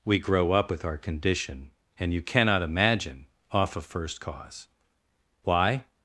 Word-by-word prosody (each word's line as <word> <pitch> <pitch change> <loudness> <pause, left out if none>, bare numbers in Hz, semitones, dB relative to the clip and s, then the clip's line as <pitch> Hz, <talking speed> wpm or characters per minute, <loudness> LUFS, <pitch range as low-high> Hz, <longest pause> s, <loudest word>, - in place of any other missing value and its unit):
We 105 -2 +3
grow 95 -2 +2
up 100 0 +3
with 90 -1 -5
our 80 -2 -4
condition, 75 -4 -3 0.3
and 85 -1 -2
you 85 - -2
cannot 105 +1 +4
imagine 85 -5 +1 0.3
off - - +1
a - - -6
first 85 -2 -8
cause. - - -12 0.8
Why? 95 +10 +2
90 Hz, 150 wpm, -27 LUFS, 80-100 Hz, 0.8 s, cannot